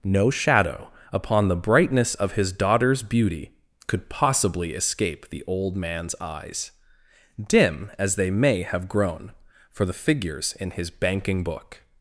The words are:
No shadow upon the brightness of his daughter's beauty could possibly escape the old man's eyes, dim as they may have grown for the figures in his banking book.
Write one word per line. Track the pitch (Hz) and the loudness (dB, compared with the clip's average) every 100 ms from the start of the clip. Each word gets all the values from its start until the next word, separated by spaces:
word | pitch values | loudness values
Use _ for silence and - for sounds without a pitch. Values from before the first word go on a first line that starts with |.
No | 98 98 110 | 2 4 4
shadow | - - 117 87 - - - - | 2 4 4 4 -4 -14 -20 -6
upon | 98 - 107 101 | -6 2 2 4
the | |
brightness | 87 95 123 170 131 113 | 2 4 4 6 2 0
of | - 98 | -2 -2
his | - 95 | 0 -2
daughter's | 92 98 113 127 135 | 0 2 4 2 0
beauty | 107 117 104 82 - _ _ _ - | 0 2 2 -2 -10 _ _ _ -6
could | 92 - | -6 -6
possibly | - 139 131 98 87 85 | -2 0 2 0 0 -4
escape | 76 - - 98 73 - | -4 -6 -2 -2 -2 -12
the | 73 - | -12 -6
old | 92 95 | -2 -2
man's | 95 85 85 85 - | -4 -4 -6 -6 -10
eyes, | 82 76 - - - _ _ _ _ _ _ - | -10 -10 -10 -10 -12 _ _ _ _ _ _ -14
dim | 107 220 165 - 95 - | 4 6 6 0 -12 -4
as | 98 | -2
they | 92 92 | 0 0
may | 98 139 98 | 2 2 2
have | 90 90 92 | -2 -4 -2
grown | 104 95 80 120 - - _ _ | 0 0 -2 -14 -20 -20 _ _
for | - | -4
the | 95 | -4
figures | - - 151 87 71 - - | 0 0 0 -2 -6 -8 -6
in | 92 | -8
his | - 85 | -6 -8
banking | - 92 95 - 92 | -2 -2 0 -2 -2
book. | 87 80 - - _ _ | -2 -6 -12 -20 _ _